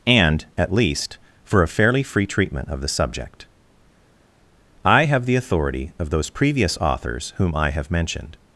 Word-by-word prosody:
And, 85 -11 +5
at - - -1
least, 70 0 0 0.3
for - - +3
a - - 0
fairly 110 +11 +3
free 100 -8 -1
treatment 100 -1 -3
of 65 - -7
the 70 - -6
subject, - - -4 1.4
I 150 - +7
have 135 -5 +1
the 125 0 +2
authority 75 - -2
of 85 -4 -5
those 80 -2 -2
previous 140 -3 +1
authors - - -3
whom 85 -5 0
I 75 -1 +1
have 75 +2 -6
mentioned. 85 -1 -4
85 Hz, 160 wpm, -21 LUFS, 75-125 Hz, 1.4 s, I